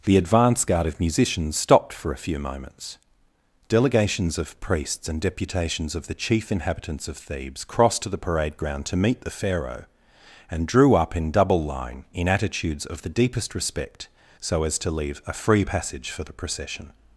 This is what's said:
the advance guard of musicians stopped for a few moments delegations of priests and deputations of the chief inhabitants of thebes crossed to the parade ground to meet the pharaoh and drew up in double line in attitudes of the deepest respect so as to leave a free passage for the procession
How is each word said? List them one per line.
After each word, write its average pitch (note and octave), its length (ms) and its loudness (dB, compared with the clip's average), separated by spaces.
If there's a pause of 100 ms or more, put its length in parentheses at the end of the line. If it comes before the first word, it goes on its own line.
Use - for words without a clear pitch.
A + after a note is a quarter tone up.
the G2 140 6
advance A2+ 480 4
guard E2+ 220 2
of D#2 120 -6
musicians E2 560 0
stopped - 380 4
for - 180 -6
a C2 60 -6
few D#2+ 220 -6
moments C2+ 580 -12 (720)
delegations A2 680 2
of - 200 -8
priests - 480 -4
and D#2+ 140 -4
deputations E2+ 720 -2
of E2 140 -8
the - 80 -6
chief - 360 0
inhabitants E2 560 -4
of D#2+ 100 -10
thebes C2+ 460 -10
crossed - 380 2
to - 80 -8
the F#2+ 80 -4
parade D#2 400 -2
ground C#2+ 300 -6
to - 80 -4
meet G#2+ 260 2
the - 80 -10
pharaoh D2+ 560 -4 (640)
and E2 180 -2
drew C3 280 8
up E2 200 2
in D#2+ 160 -2
double F#2 320 4
line C2 500 -8
in F2 140 -2
attitudes F2+ 580 -2
of - 180 -12
the F#2+ 60 -8
deepest A#2 440 -2
respect - 560 -8 (300)
so D#2+ 240 0
as D#2 140 -2
to - 120 -4
leave D2 360 -4
a - 80 -8
free G#2 320 4
passage - 480 -6
for - 100 -8
the - 100 -10
procession - 600 -10 (240)